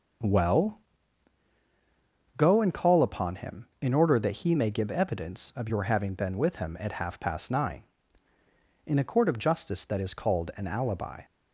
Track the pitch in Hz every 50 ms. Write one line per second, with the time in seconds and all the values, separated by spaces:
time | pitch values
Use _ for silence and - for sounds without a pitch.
0 | _ _ _ _ 113 101 101 98 87 87 95 143 190 220 214 - _ _ _ _
1 | _ _ _ _ _ _ _ _ _ _ _ _ _ _ _ _ _ _ _ _
2 | _ _ _ _ _ _ _ - 147 165 196 226 220 190 - - - 175 180 170
3 | 131 113 - - 98 87 87 - - - - - 117 _ _ _ - 170 135 147
4 | 165 165 139 113 101 101 98 - - 175 170 151 120 107 107 - 107 104 - 160
5 | 190 185 - - 80 85 92 - - - _ 131 117 107 110 104 98 101 113 101
6 | 101 98 95 - 101 92 95 98 139 180 - - 92 82 80 - 98 107 - -
7 | 92 104 - - - 90 80 78 - - 123 139 143 101 71 - - _ _ _
8 | _ _ _ _ _ _ _ _ _ _ _ _ _ _ _ _ _ - 151 139
9 | 131 - - 226 240 185 131 110 - 156 165 - - - 101 - - - 104 95
10 | 98 92 - - - 110 95 85 85 82 - - 101 87 87 113 135 120 98 85
11 | - - 67 - - _ _ _ _ _